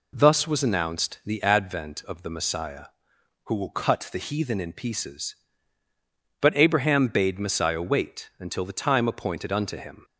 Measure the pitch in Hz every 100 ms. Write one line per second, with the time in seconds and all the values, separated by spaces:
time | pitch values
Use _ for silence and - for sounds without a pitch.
0 | _ 120 147 160 - 147 131 92 82 82
1 | - - - 107 101 104 95 90 78 76
2 | - 87 85 82 - 85 78 71 73 _
3 | _ _ _ _ - 107 95 - - 127
4 | - 92 - 147 131 104 85 - 120 110
5 | - 71 - - _ _ _ _ _ _
6 | _ _ _ _ 147 143 160 160 143 143
7 | 127 107 95 92 101 - 82 82 90 135
8 | 80 - - _ 90 - 92 - - 135
9 | 117 - 101 85 - 101 101 - 73 71
10 | -